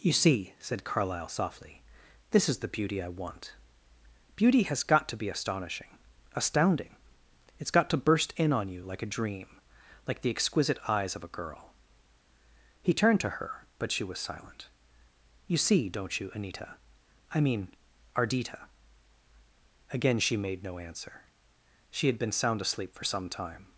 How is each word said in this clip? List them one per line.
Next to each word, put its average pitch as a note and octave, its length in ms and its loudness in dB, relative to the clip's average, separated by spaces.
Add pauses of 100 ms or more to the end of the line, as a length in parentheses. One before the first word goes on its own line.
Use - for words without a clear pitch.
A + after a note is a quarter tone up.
"You E3 120 4
see," A#2 440 4
said - 260 -6
Carlyle F2+ 460 -2
softly, - 540 -6 (480)
"this - 180 6
is B2+ 80 0
the - 180 -8
beauty G2 280 -2
I F2 40 -6
want. F2+ 460 -10 (800)
Beauty A#3+ 280 6
has - 180 -2
got - 280 4
to - 80 -8
be G#2+ 120 -4
astonishing, - 720 -6 (340)
astounding D#3 640 2 (640)
it's - 180 0
got E3 140 4
to C#3+ 160 2
burst D#3 300 4
in D#3+ 140 4
on G#2+ 160 2
you F2+ 160 -10
like F#2 220 -8
a G#2+ 100 -6
dream, G2+ 460 -6 (480)
like B2+ 140 -4
the B2 100 2
exquisite C#3+ 560 0
eyes G2+ 300 0
of E2+ 80 -10
a - 100 -14
girl." - 380 -10 (1080)
He F3+ 120 2
turned G#3+ 260 4
to - 120 0 (100)
her, - 260 -10 (120)
but - 120 -4
she - 140 -2
was F#2 160 -8
silent. - 480 -12 (800)
"You E3+ 80 2
see, D3+ 320 4
don't F#2+ 320 -4
you, F#2+ 120 -6
Anita G2+ 440 -8 (560)
I D#3 80 2
mean, A#2 340 0 (400)
Ardita?" B2 540 0 (1200)
Again B2 300 2
she A2+ 160 0
made F#2+ 260 -4
no F2+ 160 -8
answer. - 460 -14 (680)
She - 160 0
had A#2+ 120 2
been A2 200 -2
sound A2+ 220 2
asleep - 340 -4
for - 80 -12
some F#2 260 -4
time. F2+ 380 -10 (100)